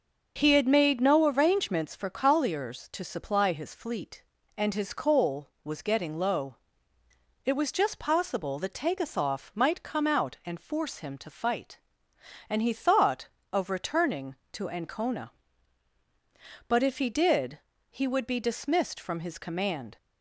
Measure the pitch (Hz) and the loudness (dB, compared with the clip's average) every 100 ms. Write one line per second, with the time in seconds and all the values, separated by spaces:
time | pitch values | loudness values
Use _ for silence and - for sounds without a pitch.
0 | _ _ _ - 294 285 247 285 285 254 | _ _ _ 2 6 6 6 6 4 4
1 | 262 311 311 254 320 392 - 170 156 - | 6 6 4 4 4 4 0 -2 -2 -6
2 | 185 - 269 311 262 151 123 123 - - | -8 2 4 4 2 -2 -6 -10 -14 -12
3 | 175 175 - 202 202 156 143 - 233 233 | -8 -8 -2 2 2 0 -8 -10 -6 -6
4 | - - _ _ _ - 208 196 202 - | -8 -16 _ _ _ -2 -2 -2 -6 -2
5 | 294 294 170 139 147 _ 151 151 - 220 | 2 4 2 -2 -10 _ -8 -6 -2 -2
6 | 165 156 190 175 139 - _ _ _ _ | -2 -2 0 0 -4 -12 _ _ _ _
7 | _ _ _ _ - 269 294 - 403 - | _ _ _ _ -2 0 -2 0 0 0
8 | - 320 359 196 151 139 190 - 302 370 | 0 0 0 -4 -4 -4 -6 -2 -2 -2
9 | 320 185 143 135 - - 262 349 - 302 | -2 -2 -2 -2 -8 0 0 0 -6 -2
10 | 302 285 135 - - 170 _ 311 311 - | 0 0 -2 -6 -10 -10 _ -4 -4 -8
11 | 147 139 - - 233 185 - - _ _ | -12 -12 -14 -4 -4 -4 -8 -20 _ _
12 | _ _ - - - 214 233 220 - 403 | _ _ -20 -20 -4 0 0 0 4 6
13 | 160 131 - _ _ 202 185 185 - 320 | 4 0 -10 _ _ -4 -2 -4 0 0
14 | 339 151 135 131 _ - 196 175 160 - | 2 0 -8 -14 _ -8 -6 -6 -8 -4
15 | 240 202 117 _ _ _ _ _ _ _ | -4 -4 -8 _ _ _ _ _ _ _
16 | _ _ _ _ - - _ 233 269 - | _ _ _ _ -20 -20 _ 2 2 0
17 | 262 285 349 202 131 156 _ _ _ - | -2 2 2 2 0 -10 _ _ _ -4
18 | 269 262 240 247 240 226 - 349 285 - | -2 0 -2 -2 -2 -4 0 0 0 -6
19 | - 170 170 - - 170 202 156 117 - | -6 -6 -6 -8 -8 -4 -2 -4 -8 -16
20 | _ _ | _ _